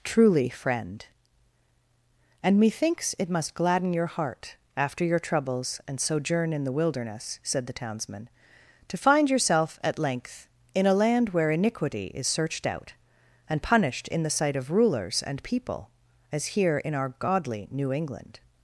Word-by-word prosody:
"Truly, 195 - +5
friend; 110 -6 -4 1.4
and 190 +3 +5
methinks 270 +11 +3
it 190 -1 -2
must 165 -5 -2
gladden 180 +1 +1
your 170 0 0
heart, 155 -5 -6 0.2
after 140 +5 -1
your 170 0 +2
troubles 130 -6 -2
and 135 -2 -5
sojourn 160 +2 0
in 145 -2 -3
the 130 - -3
wilderness," 130 -7 -3
said 135 -4 -2
the 130 - -8
townsman, 110 -3 -8 0.6
"to 190 - -6
find 285 - +6
yourself 165 -12 +3
at - - -1
length 130 -5 -5 0.3
in 190 +1 +3
a 190 - +6
land 230 +3 +4
where 165 -5 +2
iniquity 155 - -1
is 135 -3 -2
searched 160 +5 0
out - - -5 0.6
and 155 -1 -1
punished 210 - +2
in 165 - -2
the 155 - -2
sight 150 -1 +1
of 135 +2 -5
rulers 225 +3 +3
and 140 -1 -7
people, 245 - -5 0.4
as 150 -1 -3
here 175 -8 +3
in 150 +2 -4
our 135 -1 -2
godly 130 - -2
New 135 0 -3
England. 140 -3 -6
155 Hz, 160 wpm, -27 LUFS, 130-185 Hz, 1.4 s, find